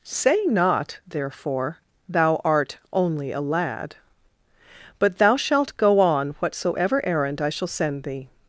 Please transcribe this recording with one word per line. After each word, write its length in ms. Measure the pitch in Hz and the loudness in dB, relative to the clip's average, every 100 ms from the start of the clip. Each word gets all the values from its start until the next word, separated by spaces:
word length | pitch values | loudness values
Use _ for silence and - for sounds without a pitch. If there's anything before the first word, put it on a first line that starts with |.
Say 400 | - - 254 403 | -10 0 2 2
not, 540 | 392 202 180 127 147 - - | 2 2 2 0 -4 -12 -10
therefore, 720 | 151 139 - 151 131 131 165 _ _ - | -6 -6 -6 -6 -2 -4 -6 _ _ -6
thou 320 | 175 160 160 | 0 2 2
art 340 | 160 156 139 - _ | 2 0 0 -8 _
only 400 | 185 180 156 139 | -2 0 -2 -4
a 80 | 139 | -4
lad, 560 | 143 165 160 110 151 - _ _ _ _ _ _ - - - _ | -2 -2 -2 -6 -10 -14 _ _ _ _ _ _ -20 -20 -20 _
but 200 | 202 185 | 0 4
thou 180 | 208 269 | 4 4
shalt 400 | - 285 277 - | 2 0 0 0
go 220 | 208 202 | 4 6
on 300 | 185 143 143 147 | 4 4 -2 -4
whatsoever 640 | 170 - 180 - 190 269 - | -6 -2 -4 -2 0 0 0
errand 360 | 160 139 147 | -2 -2 -2
I 80 | 151 | -4
shall 180 | - 180 | -4 -6
send 360 | - 156 143 | -2 -2 -2
thee. 260 | 139 135 131 _ | -6 -10 -12 _